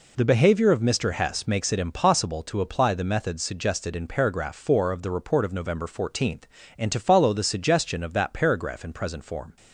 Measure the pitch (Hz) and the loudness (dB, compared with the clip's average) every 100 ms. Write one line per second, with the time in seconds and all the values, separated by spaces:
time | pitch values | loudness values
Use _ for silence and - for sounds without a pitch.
0 | _ - 120 117 170 208 220 135 120 113 | _ -2 2 6 6 6 4 4 2 2
1 | 104 80 78 - - 101 - 98 87 - | -2 0 -2 -2 -2 -2 0 -2 -2 2
2 | 185 170 95 80 - 104 92 - 123 90 | 4 4 0 -6 -6 -4 -2 2 2 2
3 | 90 107 95 82 - 92 107 87 85 85 | 0 -2 -2 -6 -8 -2 -2 -2 -6 -6
4 | 85 - 123 87 73 - - 127 90 92 | -6 0 0 0 -6 -8 2 2 2 -2
5 | 92 90 - 156 101 92 85 82 82 - | -4 -4 0 0 0 -4 -4 -6 -6 -6
6 | 95 - 120 76 - - - - 110 120 | -6 -2 -4 -4 -16 -20 -20 -6 -4 -2
7 | - 190 131 104 - 101 90 165 - 87 | 4 6 6 2 -2 -2 0 0 0 -6
8 | 85 101 92 - 160 101 80 60 87 - | -2 -2 -2 0 0 0 -4 -8 -12 -6
9 | 92 78 - 78 78 _ - | -6 -6 -8 -10 -10 _ -20